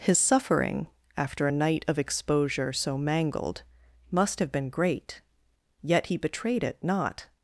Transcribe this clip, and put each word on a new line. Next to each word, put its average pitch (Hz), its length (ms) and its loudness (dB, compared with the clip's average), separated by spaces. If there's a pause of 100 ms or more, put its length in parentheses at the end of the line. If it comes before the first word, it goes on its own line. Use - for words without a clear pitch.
His 180 160 4
suffering, 156 720 2 (300)
after 147 300 -2
a - 20 2
night 151 380 2
of 151 100 0
exposure 143 720 0
so 135 280 -4
mangled, 151 640 -2 (480)
must 185 280 0
have 156 120 -2
been 135 180 -2
great; 156 540 -2 (580)
yet 170 260 2
he 175 120 -2
betrayed 220 480 -2
it - 180 -4
not. 175 440 -2 (160)